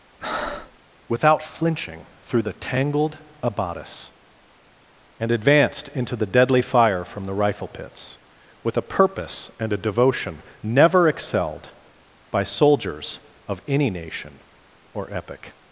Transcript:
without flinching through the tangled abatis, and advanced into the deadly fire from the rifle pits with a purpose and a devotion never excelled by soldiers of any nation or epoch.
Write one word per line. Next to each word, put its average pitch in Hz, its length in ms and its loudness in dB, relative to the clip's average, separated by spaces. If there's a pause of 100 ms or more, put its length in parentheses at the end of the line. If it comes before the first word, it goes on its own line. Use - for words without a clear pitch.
(1080)
without 151 340 4
flinching 151 600 -4 (200)
through 117 180 2
the 101 100 -4
tangled 147 640 -2 (260)
abatis, 92 680 -4 (1080)
and 113 120 -2
advanced 120 640 2
into 123 220 -4
the 107 100 -2
deadly 123 360 4
fire 110 440 2
from 95 200 -12
the 98 80 -6
rifle 101 340 -2
pits - 520 -14 (440)
with 117 140 -2
a 117 40 0
purpose - 800 -2
and 113 120 -2
a 104 60 0
devotion 104 640 0 (200)
never 160 460 6
excelled 87 600 -2 (600)
by 101 120 0
soldiers 101 760 0 (280)
of 95 200 -6
any 139 220 2
nation 82 500 -10 (540)
or 101 200 -8
epoch. - 400 -10 (180)